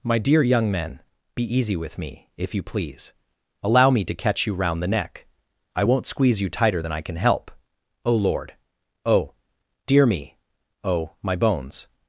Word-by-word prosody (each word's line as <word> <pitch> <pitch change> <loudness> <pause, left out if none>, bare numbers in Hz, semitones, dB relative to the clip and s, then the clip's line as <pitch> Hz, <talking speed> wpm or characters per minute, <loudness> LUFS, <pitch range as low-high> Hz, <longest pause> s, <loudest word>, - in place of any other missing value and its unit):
My 115 -1 +2
dear 145 +8 +4
young 120 -5 +3
men, 85 -4 -5 0.3
be 120 - -1
easy 120 -3 0
with 80 +1 -7
me, 75 -6 -10
if - - -6
you - - -2
please. - - -5 0.5
Allow 125 +6 +6
me 120 -6 +2
to - - -4
catch - - 0
you 105 - -2
round 85 -3 -1
the 90 - -2
neck. 100 -3 -3 0.5
I 95 - +1
won't 125 +6 +3
squeeze 125 -6 +2
you 95 -3 -2
tighter 100 -5 +1
than 80 0 -6
I 80 0 -4
can 85 +2 -8
help. 85 - +1 0.5
Oh, 120 0 +2
Lord! 100 -3 -1 0.5
Oh, - - +3 0.6
dear 140 +1 +7
me! 95 - -1 0.5
Oh, 85 -4 -2
my 95 -2 -1
bones!" 85 - -1
100 Hz, 180 wpm, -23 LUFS, 85-120 Hz, 0.6 s, dear